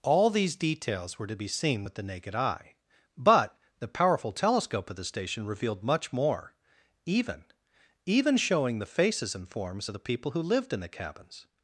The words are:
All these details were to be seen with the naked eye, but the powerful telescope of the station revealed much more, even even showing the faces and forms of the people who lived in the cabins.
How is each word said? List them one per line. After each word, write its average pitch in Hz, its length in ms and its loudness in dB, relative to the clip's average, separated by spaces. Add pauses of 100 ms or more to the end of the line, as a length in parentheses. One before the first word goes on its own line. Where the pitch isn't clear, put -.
All 185 280 4
these 196 240 2
details 110 640 -4
were 107 80 -6
to 107 80 -6
be 101 120 -8
seen 113 380 0
with 98 120 -10
the 107 80 -6
naked 95 320 -8
eye, 113 400 -2 (420)
but 127 400 6 (240)
the 120 80 -8
powerful 165 420 2
telescope 190 580 0
of 90 80 -10
the 92 60 -10
station 101 420 -6
revealed 104 380 -4
much 147 300 -2
more, 127 420 -2 (500)
even 165 400 -2 (600)
even 269 320 4
showing 135 420 2
the 101 80 -4
faces 175 480 0
and 92 120 -10
forms 98 440 -6
of 101 60 -8
the 101 40 -10
people 123 340 -4
who 165 100 -2
lived 233 320 -2
in 101 60 -6
the 87 80 -8
cabins. - 580 -12 (160)